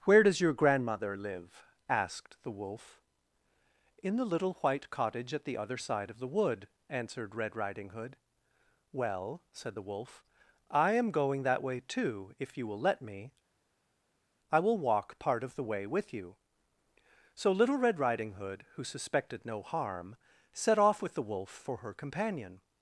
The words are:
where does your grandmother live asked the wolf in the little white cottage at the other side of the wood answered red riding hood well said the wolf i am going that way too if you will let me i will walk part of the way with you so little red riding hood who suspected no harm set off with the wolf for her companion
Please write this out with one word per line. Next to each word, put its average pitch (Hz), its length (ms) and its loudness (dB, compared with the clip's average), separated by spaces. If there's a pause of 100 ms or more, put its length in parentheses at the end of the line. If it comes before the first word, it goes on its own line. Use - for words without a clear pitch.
where 208 180 10
does 196 180 6
your 170 120 4
grandmother 120 600 2
live 98 480 -10 (240)
asked - 540 -2
the - 80 -10
wolf 101 540 -10 (960)
in 190 140 -2
the 254 100 0
little 185 300 0
white 139 340 0
cottage 123 420 -2
at 151 140 -6
the 123 100 -4
other 107 220 -6
side 104 320 -4
of 110 80 -14
the 127 100 -8
wood 135 400 -2 (220)
answered 117 460 -6
red 110 200 -4
riding 101 340 -4
hood 113 280 -12 (760)
well 110 520 -4 (100)
said 113 240 -10
the 110 60 -8
wolf 101 420 -10 (480)
i 170 220 4
am 233 180 2
going 139 320 2
that 127 180 4
way 127 200 -4
too 110 580 -4
if - 180 -8
you 123 80 -4
will 104 140 -4
let 175 220 0
me 107 320 -12 (1160)
i 156 80 4
will 214 180 2
walk 120 440 0
part 123 240 0
of 131 100 -10
the 147 80 -6
way 104 240 -2
with 139 260 -4
you 95 220 -10 (1040)
so - 160 2
little 240 260 4
red 233 220 2
riding 113 320 0
hood 98 420 -8
who - 80 -8
suspected - 640 -4
no 110 160 -6
harm 101 540 -4 (360)
set 220 280 4
off 208 200 6
with - 140 -6
the 151 80 -2
wolf 101 280 -4
for - 260 -8
her 104 180 -10
companion 143 680 -6 (220)